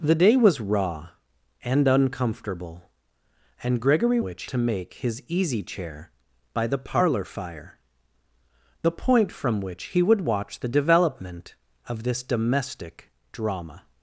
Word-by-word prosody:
The 160 Hz, +2 st, +4 dB
day 190 Hz, +9 st, +7 dB
was 210 Hz, -, +6 dB
raw 95 Hz, -6 st, -2 dB, 0.5 s
and 135 Hz, +3 st, +2 dB
uncomfortable, 110 Hz, -10 st, -1 dB, 0.7 s
and 125 Hz, 0 st, 0 dB
Gregory 160 Hz, -, +3 dB
which 230 Hz, -, -5 dB
to 130 Hz, -, -3 dB
make 110 Hz, -7 st, -2 dB
his 120 Hz, 0 st, -5 dB
easy 170 Hz, -, -1 dB
chair 80 Hz, -7 st, -10 dB, 0.4 s
by 115 Hz, 0 st, 0 dB
the 140 Hz, -, -1 dB
parlor 130 Hz, -, +1 dB
fire 85 Hz, -6 st, -11 dB, 1.1 s
the 165 Hz, -, +4 dB
point 235 Hz, +3 st, +2 dB
from 115 Hz, -6 st, -2 dB
which 95 Hz, -2 st, -7 dB
he 180 Hz, -1 st, +1 dB
would 200 Hz, -2 st, +4 dB
watch 100 Hz, -2 st, -2 dB
the 125 Hz, -, -4 dB
development 140 Hz, -, +1 dB, 0.3 s
of 115 Hz, -1 st, -6 dB
this 125 Hz, 0 st, -1 dB
domestic 125 Hz, -5 st, -3 dB, 0.2 s
drama. 95 Hz, -8 st, -6 dB
120 Hz, 135 wpm, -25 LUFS, 100-150 Hz, 1.1 s, day